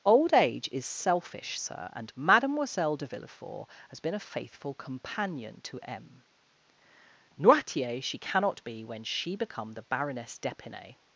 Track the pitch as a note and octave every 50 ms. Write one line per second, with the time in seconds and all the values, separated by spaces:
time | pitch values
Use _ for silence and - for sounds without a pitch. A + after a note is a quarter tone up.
0 | _ G3 A3 C4+ D#4+ E4+ E4 B3+ F3 B2 A#2 A#2+ - - - C#3 B2 - - -
1 | - F#3+ F3 F3 - - - G2+ - - - - - - - - F2 F2+ - -
2 | A2+ A2 _ B2+ C#3 F3 G3+ A#3+ B3+ C4+ C#4+ D4+ C#4+ B3 - F#3+ E3 D3+ D3+ C#3+
3 | D3 B2 A2 - - - - - - G2 G#2+ G#2 A2 _ - - - - - -
4 | - D#3+ F#3+ G#3 - - - A#2+ B2 A#2 - - - C#3+ C#3 - - - C3 B2+
5 | - - - - G#3 F#3+ E3+ C3+ A2+ G#2+ - - - - - B2 - - A#2+ G2
6 | - D#2+ B2 B2+ _ _ _ _ _ _ _ _ _ _ _ _ _ _ _ -
7 | - - - _ _ _ _ - C#3+ G#3 D4 G3+ - - - D3+ B2+ A#2+ A#2+ C3
8 | B2+ - - A#2+ - - - F#3+ D3+ D3+ - - _ A#2+ A2+ A2 A2 A2+ A#2 A2
9 | A2+ - - - - E3+ F#3+ G#3 A#3 - - - G#2+ A2 A2 A2+ G#2+ _ C3 B2+
10 | C#3+ D3 C3 B2 A#2 - - - - B2+ - - - A2+ A2+ G2+ F#2+ F#2+ B2+ _
11 | _ _ _